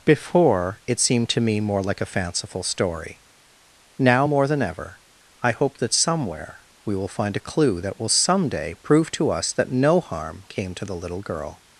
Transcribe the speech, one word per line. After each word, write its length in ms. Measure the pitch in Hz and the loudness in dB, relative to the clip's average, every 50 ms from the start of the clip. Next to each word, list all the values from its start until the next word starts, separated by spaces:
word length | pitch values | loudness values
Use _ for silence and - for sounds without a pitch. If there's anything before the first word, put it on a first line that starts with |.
| _ | _
Before, 760 | - 151 - - - - 175 175 143 104 90 90 92 107 - _ | 4 4 4 2 2 4 4 6 6 4 4 0 -2 -6 -8 _
it 120 | - 120 - | -4 -2 0
seemed 300 | - - 131 120 117 - | 2 2 2 2 2 0
to 100 | - 123 | 0 0
me 200 | 117 113 107 104 | 2 2 0 0
more 220 | 107 104 101 98 | 0 0 0 0
like 180 | 92 98 98 - | 0 -2 -2 -4
a 60 | - | -4
fanciful 560 | - - 101 92 87 - - - - - 92 | -4 -2 -4 -4 -2 -6 -8 -8 -6 -8 -6
story. 600 | 90 - - - 110 90 82 80 80 - - - _ _ _ _ _ _ _ _ _ _ _ _ _ _ _ - | -6 -6 -2 -2 -2 -2 -2 -6 -10 -12 -16 -18 _ _ _ _ _ _ _ _ _ _ _ _ _ _ _ 2
Now, 280 | 135 127 123 127 143 | 4 6 6 6 4
more 220 | 147 147 139 139 | 2 2 2 2
than 160 | 139 151 143 | 2 2 0
ever, 380 | 120 87 87 - 78 - - - _ _ _ _ _ _ _ _ | 0 -2 -4 -8 -12 -12 -14 -20 _ _ _ _ _ _ _ _
I 80 | - 120 | 0 0
hope 280 | 113 - 143 135 - - | 2 2 0 -2 0 -2
that 140 | 127 117 | -4 -2
somewhere 760 | - - - 170 165 160 135 92 78 76 78 - - - - _ _ _ _ | 0 0 0 0 0 -2 -2 -4 -6 -8 -12 -14 -16 -20 -20 _ _ _ _
we 100 | 110 101 | -4 -4
will 140 | 95 98 95 | -2 -4 -4
find 280 | - - 107 104 98 | -4 -2 -2 -2 -2
a 40 | 107 | -4
clue 400 | _ - - 165 156 131 95 87 | _ -4 0 2 2 2 2 0
that 180 | 90 98 - - | -4 -6 -6 -6
will 100 | 113 107 | -2 0
someday 680 | - - - - 180 196 180 123 - - 76 78 - | 0 0 2 2 2 2 2 0 -2 -4 -4 -6 -8
prove 360 | - - - 151 156 165 - | -10 2 4 4 4 4 0
to 180 | - - 165 117 | -2 -2 0 0
us 220 | 87 82 98 - | 0 -2 -2 -4
that 220 | - - - - | -2 -2 -2 0
no 280 | 131 127 135 147 170 185 | 2 2 4 4 4 2
harm 440 | - - - 80 78 80 82 92 95 | 2 -2 -8 -8 -8 -10 -12 -14 -18
came 260 | _ - - 98 90 87 | _ -8 -8 -6 -6 -8
to 100 | - 107 | -10 -8
the 100 | 98 95 | -8 -8
little 260 | 85 85 85 87 95 | -8 -8 -8 -8 -8
girl." 400 | 101 - 92 78 73 78 80 - _ _ _ | -8 -8 -8 -6 -8 -10 -12 -16 _ _ _